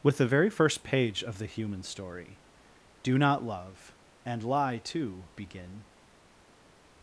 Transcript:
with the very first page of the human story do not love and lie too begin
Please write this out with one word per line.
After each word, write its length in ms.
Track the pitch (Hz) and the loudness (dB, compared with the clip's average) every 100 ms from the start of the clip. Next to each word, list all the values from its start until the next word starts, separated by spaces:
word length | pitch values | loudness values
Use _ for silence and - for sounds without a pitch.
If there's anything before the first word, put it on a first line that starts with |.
with 140 | 139 139 | 4 4
the 80 | |
very 240 | 123 135 202 | 4 6 4
first 340 | - 156 - | 4 4 2
page 400 | - 131 120 101 | 0 2 2 0
of 140 | - 98 | -8 -8
the 80 | |
human 380 | 107 - 110 98 | -8 -6 -6 -6
story 560 | 92 - 92 87 85 101 - - - - - - | -8 -10 -10 -12 -14 -20 -20 -20 -20 -20 -20 -6
do 140 | 131 131 | 2 4
not 260 | 143 143 | 4 2
love 520 | 117 95 92 95 - - - - | -2 -8 -10 -18 -20 -20 -20 -12
and 180 | 127 120 | -8 -6
lie 360 | 113 143 139 117 | -2 0 0 -2
too 480 | - 170 123 92 92 | -6 -4 -6 -8 -16
begin 480 | - 95 95 90 101 101 - - - - - - - - - - - | -14 -14 -14 -14 -16 -18 -20 -20 -20 -20 -20 -20 -20 -20 -20 -20 -20